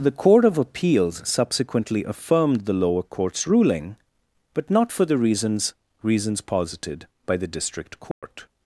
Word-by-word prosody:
The 140 Hz, 0 st, 0 dB
Court 220 Hz, +6 st, +7 dB
of 215 Hz, -8 st, +4 dB
Appeals 115 Hz, -, 0 dB
subsequently 110 Hz, -3 st, -1 dB
affirmed 145 Hz, +2 st, +1 dB
the 100 Hz, 0 st, -3 dB
lower 90 Hz, -1 st, 0 dB
court's 95 Hz, -2 st, -4 dB
ruling, 110 Hz, -, +2 dB, 0.6 s
but 155 Hz, -1 st, -4 dB
not 225 Hz, +4 st, +2 dB
for 190 Hz, -, +1 dB
the 155 Hz, -4 st, +1 dB
reasons 110 Hz, -2 st, 0 dB, 0.3 s
reasons 110 Hz, -2 st, -1 dB
posited 90 Hz, -5 st, -6 dB, 0.2 s
by 90 Hz, -, 0 dB
the 95 Hz, -, -5 dB
district 85 Hz, -, -7 dB
court. -, -, -15 dB
110 Hz, 145 wpm, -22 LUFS, 95-155 Hz, 0.6 s, Court